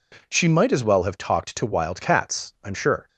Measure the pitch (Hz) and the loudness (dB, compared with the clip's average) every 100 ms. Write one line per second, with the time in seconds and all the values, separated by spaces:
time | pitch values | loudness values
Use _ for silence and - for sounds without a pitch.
0 | _ - _ - 175 160 254 180 110 98 | _ -20 _ 0 4 4 4 2 4 2
1 | 92 - - 90 - - 117 90 80 95 | 2 -6 -2 -2 -2 -6 -4 -2 -4 -4
2 | - 143 - - - _ 107 95 156 110 | 0 0 0 -10 -12 _ -12 -4 -2 -2
3 | - | -6